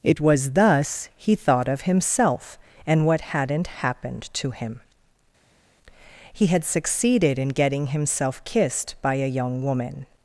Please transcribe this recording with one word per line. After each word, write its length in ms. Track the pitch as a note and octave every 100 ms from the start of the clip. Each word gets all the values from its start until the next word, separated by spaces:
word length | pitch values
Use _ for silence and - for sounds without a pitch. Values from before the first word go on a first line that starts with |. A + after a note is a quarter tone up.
It 160 | - D#3
was 320 | D3+ D3 C3+
thus 580 | D3 G#3+ C#3+ D3 - - _
he 180 | -
thought 320 | G#3+ - B2+ B2+
of 140 | C3+
himself 760 | - F#3 - - G#3+ B2 - - - - -
and 180 | D#3+
what 160 | D#3 D#3+
hadn't 460 | - D3+ C3+ D3 F3
happened 640 | - C3 B2 B2 A#2 -
to 180 | - C#3
him. 300 | - A2+ A#2 _ _ _ _ _ _ _ _ _ _ - - - - -
He 140 | - G3+
had 180 | F3+ -
succeeded 720 | F3 - - A#3+ B3 D#3+ C3+
in 120 | C3+
getting 380 | C3+ C#3 C#3 C#3+
himself 560 | D3+ D3 - C3+ -
kissed 520 | - A#3 F3 - - -
by 140 | C#3 C3+
a 120 | C3+
young 340 | B2+ B2 B2+
woman. 440 | C3+ B2+ A#2+ C3+ C3 _